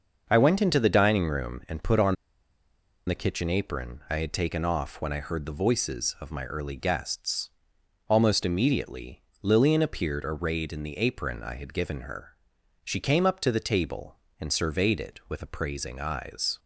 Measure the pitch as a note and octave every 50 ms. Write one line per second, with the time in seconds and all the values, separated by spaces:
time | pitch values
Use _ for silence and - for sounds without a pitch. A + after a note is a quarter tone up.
0 | _ _ _ _ _ _ A2 A2+ B2 D3+ F#3 G3 G#3+ F3+ D3+ C#3 A2+ G#2 - G#2
1 | G2 G#2 G#2+ G2+ F2 D#2+ D2 C#2 B1 A#1+ B1 A#1+ - - E2+ D#2 - - A2+ G#2+
2 | G2+ G2 F#2+ _ _ _ _ _ _ _ _ _ _ _ _ _ _ _ _ _
3 | _ F2+ F2 - - G2+ - - E2+ E2+ F2+ G2+ G2 - D2+ C2+ B1 A#1+ B1 -
4 | - - D#2+ D#2 D#2+ D2+ - - F2 E2 - E2 E2 E2+ E2+ D2+ C#2+ C#2+ - -
5 | F2 D2+ D2 D2 C#2 - E2+ D#2+ D2 D2 D2 D2+ F#2 A2+ B2 G2+ - - C2 A#1
6 | - - - - D2 C#2 D#2 C#2 C2 - - D2+ D2 C#2+ C#2 B1+ - F2+ F2 D2
7 | - - - _ _ - - - - - _ _ _ _ _ _ _ _ _ _
8 | _ _ A2 A2+ A2+ A2 G2+ - - F2+ F2 F2+ A#2 D3 C#3 E2 A1 - B1 B1+
9 | B1 B1 - _ _ _ _ _ - G2 G#2+ A2+ C3 D3+ D#3 D#3 D#3+ - - -
10 | F#2 D2+ C#2+ C#2+ - D2+ D#2 D2 E2+ D#2+ E2 E2 D#2+ D2 D#2+ D2+ D2 D2+ C#2+ D2
11 | A2 B2 - - D#2 C2+ A#1+ A1+ A1 A#1 A#1+ B1 C#2+ C2 - F2 F2 - D#2+ C2+
12 | A#1+ - A1+ G1+ - - _ _ _ _ _ _ _ _ _ _ _ - - G2+
13 | - - C#3+ E3+ F#3 F#3+ F#3 - - C3 A2 A2+ - - A2 F#2+ E2 C#2+ - G#1
14 | - - - _ _ _ _ _ D#2+ D2+ - - F2 D#2+ D2 F2 F#2 A2 G#2+ -
15 | - - - - _ - - - E2 - - - E2 D2 C#2+ C#2 - A#1+ B1 C2
16 | C#2+ D#2 D2+ C2 - - - - - - - - _